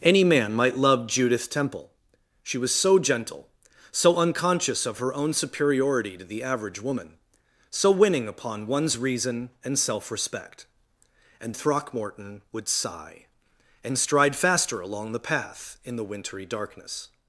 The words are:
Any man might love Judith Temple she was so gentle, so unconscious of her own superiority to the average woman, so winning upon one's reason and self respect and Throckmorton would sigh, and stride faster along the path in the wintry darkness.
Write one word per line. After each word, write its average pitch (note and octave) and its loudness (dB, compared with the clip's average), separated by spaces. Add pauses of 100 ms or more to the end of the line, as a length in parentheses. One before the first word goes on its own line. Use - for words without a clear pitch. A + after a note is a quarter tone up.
Any F#3+ 8
man C3 4
might B2+ 2
love C3+ 4
Judith A#2+ 0
Temple C#3 -6 (540)
she - -8
was B2 -2
so F#3+ 4
gentle, A#2 -2 (440)
so F3 6
unconscious E3+ 0
of G#2+ -6
her B2+ -4
own C#3+ -2
superiority C3+ 0
to F#2 -16
the G#2 -8
average G#2+ -4
woman, G#2+ -6 (560)
so - 4
winning F#3 4
upon G#2+ -10
one's C#3 0
reason B2 -2 (120)
and C3+ -4
self A2 -2
respect - -8 (760)
and A2+ -8
Throckmorton G#2+ -4 (100)
would A2 -8
sigh, E2 -6 (580)
and B2+ -2
stride C#3+ 4
faster F3 2
along G#2 -8
the A#2 -4
path - -6
in A#2+ -8
the A2+ -6
wintry G2 -10
darkness. - -10 (200)